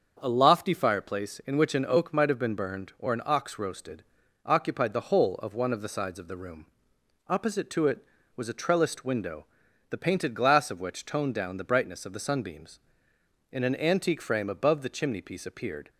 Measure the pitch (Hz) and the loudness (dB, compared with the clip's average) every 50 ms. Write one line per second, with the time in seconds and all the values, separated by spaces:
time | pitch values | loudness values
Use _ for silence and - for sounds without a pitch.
0 | _ _ _ - - 131 117 123 135 147 170 - - 196 170 - - 117 104 95 | _ _ _ -6 -2 0 4 8 10 10 10 8 4 -2 0 2 2 2 2 2
1 | - - 101 101 101 - - - - - 139 147 156 147 - 139 131 - 127 131 | -2 -4 -4 -4 -4 -6 -8 -12 -8 -2 2 2 2 2 2 -2 0 4 2 2
2 | - - - 151 147 147 139 117 127 117 107 101 98 92 95 95 95 - _ _ | 2 2 2 2 2 2 2 0 0 -2 -2 -2 -4 -4 -6 -8 -10 -12 _ _
3 | - 131 117 117 - - 151 139 - - - - 107 95 90 - - 82 80 80 | -2 -2 -2 -2 0 0 0 0 -2 -6 -8 -6 -6 -6 -6 -8 -14 -14 -16 -16
4 | - _ _ _ _ _ _ _ _ - 147 160 - - - - 127 110 101 120 | -18 _ _ _ _ _ _ _ _ 0 0 2 2 -2 0 0 -2 0 0 -4
5 | - - 202 190 131 98 90 - - 107 101 117 123 123 120 104 107 104 - 107 | 0 2 4 4 4 4 2 -4 -8 -8 -2 -2 0 0 0 -2 -4 -6 -4 -4
6 | 98 95 87 98 90 85 95 90 92 90 82 78 78 _ _ _ _ _ _ _ | -4 -4 -6 -10 -12 -12 -12 -10 -10 -12 -12 -14 -18 _ _ _ _ _ _ _
7 | _ _ _ _ _ - 180 196 - 226 202 202 160 - - 170 156 143 - - | _ _ _ _ _ -4 -4 -2 -2 -2 -4 -4 -6 -4 -2 2 2 2 0 0
8 | - _ _ _ _ _ _ - 120 110 113 - - - 175 170 165 147 - - | -8 _ _ _ _ _ _ -10 -8 -8 -8 -6 0 0 2 2 2 0 -2 -8
9 | - 127 131 113 92 87 80 76 - _ _ _ _ _ _ _ _ _ - - | -4 -2 -2 -2 -2 -6 -8 -10 -14 _ _ _ _ _ _ _ _ _ -10 -2
10 | - 165 190 175 - 139 113 107 120 135 147 147 143 - 104 87 92 90 - - | 0 0 0 2 0 -4 -2 2 4 6 6 6 4 0 -8 -6 -6 -6 -6 -10
11 | - - - 147 147 139 113 107 95 90 92 95 92 - 123 131 110 90 92 - | -10 -4 -2 -2 -2 0 -2 -2 -4 -4 -6 -8 -2 2 2 2 2 0 -8 -12
12 | - 98 95 104 - - 139 139 104 95 78 76 78 - - _ _ _ _ _ | -12 -12 -10 -8 -4 -2 -2 -2 -4 -6 -10 -12 -18 -20 -20 _ _ _ _ _
13 | _ _ _ _ _ _ _ _ _ _ - 131 123 127 135 - 151 160 190 196 | _ _ _ _ _ _ _ _ _ _ -4 -2 0 0 0 2 2 2 2 2
14 | - 185 160 - - - 117 107 101 101 98 90 - 147 160 147 135 123 - - | 2 -2 -2 -2 -2 0 0 0 0 -2 -4 2 2 2 2 2 -2 -8 -4 -4
15 | 160 143 113 92 - - 95 87 - 92 _ - 127 104 78 73 71 - _ | -2 -2 -2 -4 -6 -10 -12 -10 -10 -12 _ -8 -8 -8 -8 -8 -12 -14 _